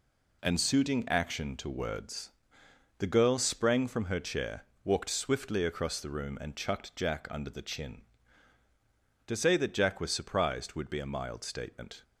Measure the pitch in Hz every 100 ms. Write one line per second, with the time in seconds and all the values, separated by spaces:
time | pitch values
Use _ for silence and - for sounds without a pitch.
0 | _ _ _ _ 85 87 - 135 139 131
1 | 113 87 - - 73 65 73 65 58 52
2 | 52 - - _ _ - - - _ _
3 | 95 113 120 127 - - 113 123 127 120
4 | 92 90 - 73 58 53 - _ - 95
5 | - - - 135 - 107 85 - 82 -
6 | 76 73 71 69 76 - - 98 - -
7 | 87 76 - 73 69 65 - - 69 50
8 | - _ _ _ _ _ _ _ _ _
9 | _ _ - 113 156 180 123 - 95 -
10 | 82 - - 98 82 62 - 78 69 76
11 | 69 69 64 57 - 69 60 - 58 -
12 | _ _